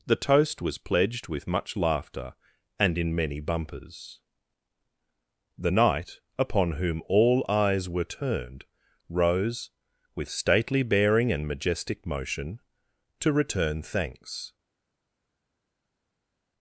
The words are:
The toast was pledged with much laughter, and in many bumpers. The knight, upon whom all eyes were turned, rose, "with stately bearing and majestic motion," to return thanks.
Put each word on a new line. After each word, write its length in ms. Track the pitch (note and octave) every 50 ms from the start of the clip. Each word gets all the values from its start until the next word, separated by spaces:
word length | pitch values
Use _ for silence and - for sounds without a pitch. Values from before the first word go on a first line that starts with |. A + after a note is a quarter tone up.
| _
The 80 | - A#2
toast 460 | - - - C#3+ D3 D#3 - - -
was 180 | F2+ D#2+ D2 -
pledged 480 | _ - F#2 F2 F#2+ A2 A#2+ A#2+ -
with 200 | - D#2+ C#2 -
much 300 | - F2 - - - -
laughter, 560 | G#2 F2 E2 D#2 C#2+ - - - - B1+ C2 - _ _ _ _ _ _ _ _ -
and 180 | G#2 F#2 E2
in 180 | F2 E2+ E2 E2
many 240 | E2 E2 D2 D2 D2
bumpers. 800 | D2 E2 E2+ E2 D#2+ D2 D2 C2+ C#2 D#2+ - - - - - _ _ _ _ _ _ _ _ _ _ _ _ _ _ _ _ _ _ _ _ _ _ _ _ _ _ _ _
The 140 | - F2+ E2+
knight, 520 | F2 G#2+ A#2 G#2 C#2+ D2+ F2 - - - _ _ _
upon 360 | - C3 - - G#2 F2+ E2+ D#2+
whom 300 | C#2+ F2+ F2 D#2+ D#2+ - -
all 360 | F#2+ G#2 A2+ A#2+ B2 C3 - -
eyes 400 | G#2 G#2+ G#2 G2+ G2 F#2+ F2+ F2+
were 160 | E2+ F2+ E2+
turned, 580 | _ - - C#3+ C3 A2 D2+ B1 B1 C2 C#2 - _ _ _ _ _ _ _ _ _
rose, 600 | E2+ F2 F2 E2+ F2 F#2 G2+ A#2 A#2+ - - - _ _ _ _ _ _ _ _ _
"with 140 | E2 D2+ -
stately 540 | - - - - F2 G#2+ A2+ - C3+ C3+ C3
bearing 500 | A2+ G2+ G2+ G#2 G#2 G#2+ A2+ A#2+ B2 F#2
and 120 | D2 D2+
majestic 600 | D2+ D2 C#2+ - F2 E2+ - - - - _ _
motion," 560 | E2+ D2 C#2 C2+ - - - C#2 D#2 G2+ A#2+ _ _ _ _ _ _ _ _ _ _ _ _
to 140 | - D#3 C#3+
return 500 | C#3+ D3 - - G2 E2 D2+ D2+ D#2 D2+
thanks. 680 | - - G2+ E2 C2 B1+ _ _ - - - - - _ _ _ _ _ _ _ _ _ _ _ _ _ _ _ _ _ _ _ _ _ _ _ _ _ _ _ _ _ _ _ _ _ _ _ _ _ _ _ _ _ _